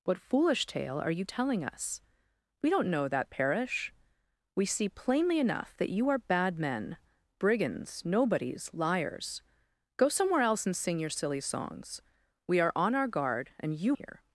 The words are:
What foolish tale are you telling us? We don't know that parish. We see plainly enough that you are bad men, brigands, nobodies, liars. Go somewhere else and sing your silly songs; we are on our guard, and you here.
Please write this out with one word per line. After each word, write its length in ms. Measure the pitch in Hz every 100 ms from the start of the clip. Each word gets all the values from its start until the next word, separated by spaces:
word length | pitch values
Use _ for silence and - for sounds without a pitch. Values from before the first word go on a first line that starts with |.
What 140 | - 180
foolish 480 | - 262 330 262
tale 320 | - 143 135 143
are 140 | 156
you 120 | 165
telling 400 | 190 - 262 220
us? 380 | 131 - - - _ _ _ _ _ _
We 80 | 302
don't 180 | 381 190
know 180 | 156 139
that 220 | 135 -
parish. 640 | - 135 180 254 - - - _ _ _ _ _
We 100 | -
see 240 | 196 - 208
plainly 500 | - - 269 349 330
enough 360 | 240 - - -
that 140 | 180
you 180 | 190 262
are 80 | 269
bad 400 | - 180 185 165
men, 400 | 151 117 98 - _ _ _ _
brigands, 640 | 196 226 143 82 - -
nobodies, 680 | 170 202 254 165 123 - -
liars. 680 | 160 160 180 151 - - - _ _ _ _ _ -
Go 120 | 277
somewhere 320 | - 381 330
else 240 | 233 214
and 100 | 196
sing 220 | 180 - 170
your 140 | 156
silly 300 | - 147 139
songs; 600 | - - - - - - _ _ _ _ -
we 120 | 180
are 140 | 170
on 200 | - 190
our 120 | 269 269
guard, 440 | 160 135 117 - -
and 200 | 156 156
you 140 | 202
here. 320 | 294 - - _